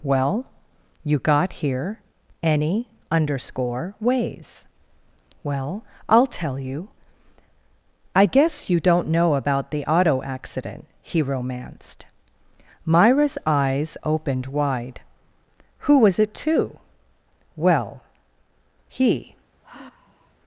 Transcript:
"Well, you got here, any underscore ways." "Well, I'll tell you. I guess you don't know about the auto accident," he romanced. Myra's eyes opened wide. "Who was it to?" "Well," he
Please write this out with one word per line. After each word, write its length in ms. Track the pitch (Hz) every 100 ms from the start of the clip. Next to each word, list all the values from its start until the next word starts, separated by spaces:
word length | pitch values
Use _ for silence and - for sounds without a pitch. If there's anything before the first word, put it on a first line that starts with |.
"Well, 480 | 143 135 131 208 - _ _ _ _ _
you 160 | 147 147
got 340 | - 147 180
here, 460 | - 143 127 165 220 _ _ _ _
any 460 | 165 151 151 208 247 _ _
underscore 840 | 165 151 135 - - 123 120 175 -
ways." 680 | 214 254 123 - - - - _ _ _ _ _ _ -
"Well, 420 | 147 139 135 202 - - -
I'll 200 | 226 262
tell 300 | - 160 131
you. 300 | 131 139 202 _ _ _ _ _ _ _ _ _ _ _ _
I 100 | 196
guess 440 | 202 262 330 - -
you 100 | 175
don't 300 | 180 175 156
know 260 | 165 170
about 360 | 143 123 139 135
the 140 | 147 143
auto 360 | 165 170 131
accident," 600 | 131 131 - - 104 101 - _
he 200 | - 165
romanced. 840 | 135 131 127 123 123 - - - - _ _ _ _ _ - _
Myra's 520 | - 165 196 277 294 -
eyes 520 | - 143 139 135 156 -
opened 420 | 156 156 147 127 131
wide. 540 | 143 143 127 123 - - _ _ _ _ _ _ _
"Who 200 | - 285
was 180 | 214 185
it 160 | 220 -
to?" 340 | 302 320 117 - _ _ _ _ _ _ _ -
"Well," 480 | 175 151 104 127 _ _ _ _ _ _ _ _ _
he 480 | - 254 131 - _ _ _ - 262 262 _ _ _ _ _